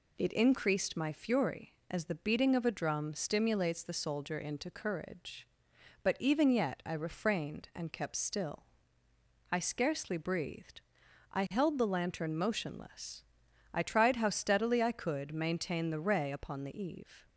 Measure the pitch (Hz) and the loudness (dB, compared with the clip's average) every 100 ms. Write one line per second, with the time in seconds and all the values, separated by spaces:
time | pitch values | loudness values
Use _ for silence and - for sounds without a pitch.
0 | _ - 185 - 240 262 202 190 - - | _ -4 -2 4 4 4 2 0 -2 -4
1 | 156 156 - 254 202 - - _ _ 180 | -4 -6 0 2 2 -2 -14 _ _ -6
2 | 156 160 214 226 269 254 240 208 160 151 | -4 -4 0 2 4 4 2 0 0 0
3 | 151 156 - 208 226 214 175 170 - 175 | -2 -6 -2 2 2 2 0 -2 -6 -4
4 | 160 147 143 156 147 147 180 - 214 180 | -2 -4 -4 -6 -4 -6 -8 -6 -4 -4
5 | - 180 - - - _ _ _ - - | -6 -12 -12 -14 -18 _ _ _ -20 -2
6 | 190 - 262 294 285 240 147 - - 160 | 0 2 2 6 6 6 2 -2 -6 -4
7 | 165 - 214 196 147 156 - - 165 - | -4 -2 0 2 0 -6 -10 -8 -8 -4
8 | 156 - - 208 160 - _ _ _ _ | -6 -4 -4 -4 -4 -6 _ _ _ _
9 | _ _ _ _ _ 180 - - 254 311 | _ _ _ _ _ -2 -2 2 2 2
10 | - 175 160 185 143 - - - _ _ | -4 -4 0 -2 -2 -8 -16 -20 _ _
11 | - - _ - 196 202 311 294 220 185 | -20 -20 _ -2 0 2 2 4 2 2
12 | 175 - 160 156 202 220 139 - - - | 0 -2 -2 0 0 0 -6 -10 -14 -14
13 | - - _ _ _ _ _ - 170 220 | -14 -14 _ _ _ _ _ -4 0 4
14 | 226 247 214 - - 202 233 240 233 233 | 4 4 0 0 2 2 4 2 2 0
15 | 175 143 143 156 160 170 - 170 165 156 | -4 -4 -4 -2 0 0 -2 -2 0 0
16 | 180 196 143 143 - 139 139 - 185 - | 0 0 0 -4 -6 -6 -6 -6 -8 -8
17 | - - - | -16 -20 -20